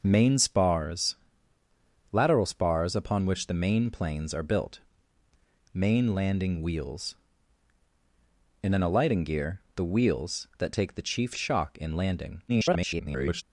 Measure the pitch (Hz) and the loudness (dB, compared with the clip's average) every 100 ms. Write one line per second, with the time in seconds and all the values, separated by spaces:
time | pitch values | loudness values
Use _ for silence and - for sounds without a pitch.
0 | 98 104 123 135 - 101 92 82 78 87 | 4 6 6 4 2 4 4 2 -2 -4
1 | - - _ _ _ _ _ _ _ _ | -6 -6 _ _ _ _ _ _ _ _
2 | _ 104 147 143 98 - 87 80 - 104 | _ 2 4 4 2 0 0 2 0 -2
3 | - 104 95 92 - 90 92 110 117 - | -2 0 0 -2 -2 -2 2 2 0 -2
4 | 85 76 78 76 78 104 50 - _ _ | -4 -4 -4 -6 -2 -2 -2 -12 _ _
5 | _ _ _ _ _ _ _ 92 98 117 | _ _ _ _ _ _ _ -2 2 2
6 | 123 95 95 95 92 87 82 80 69 71 | 2 0 0 0 0 -2 -2 -4 -6 -8
7 | - - _ _ _ _ _ _ _ _ | -10 -12 _ _ _ _ _ _ _ _
8 | _ _ _ _ _ _ 98 98 87 101 | _ _ _ _ _ _ 0 2 2 2
9 | 151 101 76 76 73 92 _ - 85 104 | 2 0 0 -2 -2 -6 _ -6 -2 2
10 | 120 64 80 - - _ 82 - 95 - | 2 0 -4 -10 -12 _ -4 -2 -4 -4
11 | - - 120 - - 120 73 - 80 80 | -6 -4 -4 -4 -2 -2 -2 -6 -6 -2
12 | 95 87 - - - 117 165 175 - 165 | -2 -2 -6 -12 0 2 2 2 0 -4
13 | - 135 135 - - | -4 -4 -2 -4 -6